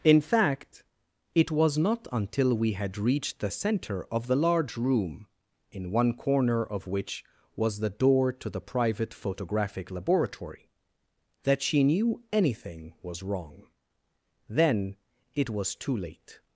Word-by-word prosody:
In 155 -1 +9
fact, 155 -4 +1 0.5
it 165 -1 +5
was 155 -1 +3
not 220 +9 +1
until 125 +3 +1
we 110 -1 +1
had 100 0 -5
reached 125 +7 0
the 105 - -2
center 180 - -2
of 115 +1 -2
the 130 - +3
large 165 -1 +2
room, 115 - -1 0.4
in 90 -2 -8
one 120 +2 +3
corner 120 -2 +2
of 100 -3 -7
which 100 +1 -4 0.3
was 110 -2 -1
the 110 0 0
door 130 +4 +4
to 125 -3 -8
the 95 - -5
private 110 +3 -1
photographic 100 -1 -4
laboratory, 90 0 -2 0.7
that 140 0 +3
she 140 0 +3
knew 215 +12 +2
anything 105 - -1
was 90 0 -8
wrong. 95 -6 -7 0.8
Then 105 -8 +2 0.4
it 140 -4 0
was 105 -3 -2
too 135 - -3
late. 85 -7 -10
115 Hz, 140 wpm, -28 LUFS, 100-140 Hz, 0.8 s, In